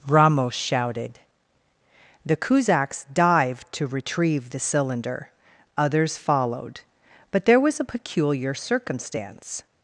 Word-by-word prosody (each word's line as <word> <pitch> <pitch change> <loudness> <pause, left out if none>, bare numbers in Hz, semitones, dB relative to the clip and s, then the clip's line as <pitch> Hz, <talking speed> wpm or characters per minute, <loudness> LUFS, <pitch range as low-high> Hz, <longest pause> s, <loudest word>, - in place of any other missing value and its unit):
Ramos 150 -4 +5
shouted. 120 -3 -3 1.1
The 160 - +2
Kuzaks 195 - +1
dived 155 -6 +3
to 150 - -3
retrieve 135 +1 -2
the 135 - -8
cylinder. 130 -3 -2 0.5
Others 155 +2 +1
followed. 130 -5 -2 0.5
But 195 - 0
there 235 +2 +8
was 300 +2 +1
a 300 - -2
peculiar 145 - -2
circumstance. 245 - -6
145 Hz, 105 wpm, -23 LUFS, 130-175 Hz, 1.1 s, there